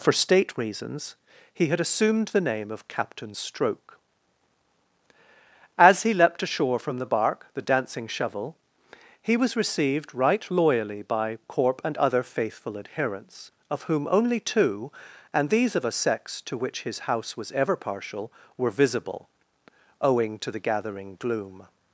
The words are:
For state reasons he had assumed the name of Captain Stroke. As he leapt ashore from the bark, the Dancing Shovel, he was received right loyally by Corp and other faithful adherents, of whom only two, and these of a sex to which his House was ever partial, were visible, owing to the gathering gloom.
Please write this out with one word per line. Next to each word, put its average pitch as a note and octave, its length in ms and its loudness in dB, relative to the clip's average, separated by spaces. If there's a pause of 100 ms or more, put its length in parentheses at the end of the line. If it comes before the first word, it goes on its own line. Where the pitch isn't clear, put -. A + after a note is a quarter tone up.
For - 100 4
state - 460 2
reasons A#2 560 -8 (400)
he E3+ 140 0
had E3 120 0
assumed A3 500 2
the G3+ 120 2
name A2 300 -4
of A2 160 -12
Captain - 480 -6
Stroke. - 640 -4 (1800)
As F#3+ 260 8
he A3+ 100 2
leapt E3+ 280 4
ashore C3 380 0
from B2+ 200 -4
the B2+ 60 -4
bark, A#2+ 480 0
the C3+ 80 -6
Dancing B2+ 460 0
Shovel, A2 480 -6 (680)
he A3+ 140 2
was A#3 220 0
received D3 580 -2
right C#3 340 2
loyally A#2+ 520 2
by A2 360 -2 (120)
Corp C3 340 0
and D#3 140 -4
other C3 260 2
faithful A2 540 -6
adherents, G#2 760 -8 (180)
of D3 140 -4
whom D3 260 0
only A#3 300 2
two, B2+ 500 0 (440)
and D3 160 2
these A3+ 260 2
of D3+ 80 0
a A#2 80 0
sex - 520 -2
to - 120 -8
which B2+ 280 -6
his A2+ 160 -6
House A#2 360 -4
was A2 160 -10
ever C3+ 240 2
partial, G2+ 560 -8 (240)
were B2 160 0
visible, A#2+ 560 0 (720)
owing A#2 400 0
to - 100 -6
the G#2+ 100 -8
gathering G2 600 -6
gloom. G2 480 -6 (260)